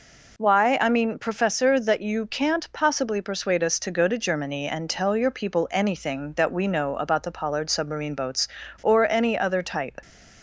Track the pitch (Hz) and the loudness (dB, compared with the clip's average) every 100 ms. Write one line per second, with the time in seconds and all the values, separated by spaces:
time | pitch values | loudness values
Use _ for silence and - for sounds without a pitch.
0 | - - - - 214 196 226 269 226 240 | -20 -20 -20 0 4 6 6 4 2 2
1 | 226 165 - 214 226 - 254 269 214 214 | 0 -2 -6 0 0 4 4 4 4 0
2 | 208 220 220 - 285 330 - - 302 - | 0 -2 -4 -2 0 0 -4 0 0 2
3 | 240 208 196 196 196 175 165 - - 170 | -2 -2 -4 -4 0 2 2 -2 -2 2
4 | 180 240 190 156 143 143 143 160 160 - | 2 2 0 -2 -2 -4 -4 -4 -4 -2
5 | 196 214 254 - 202 175 165 190 202 180 | 0 2 0 -2 -2 0 0 0 0 -2
6 | 151 135 147 151 165 175 196 165 143 139 | -4 -6 -4 0 0 2 0 0 0 -2
7 | 147 156 175 - 151 147 156 - 151 151 | 0 0 -2 -6 -4 -2 -2 -4 -4 -4
8 | 151 139 131 131 - - - - - 220 | -6 -4 -6 -4 -6 -8 -18 -4 2 4
9 | 226 220 233 220 190 185 175 160 135 - | 4 2 0 0 0 -2 -2 -6 -6 -10
10 | - - - - | -20 -20 -20 -20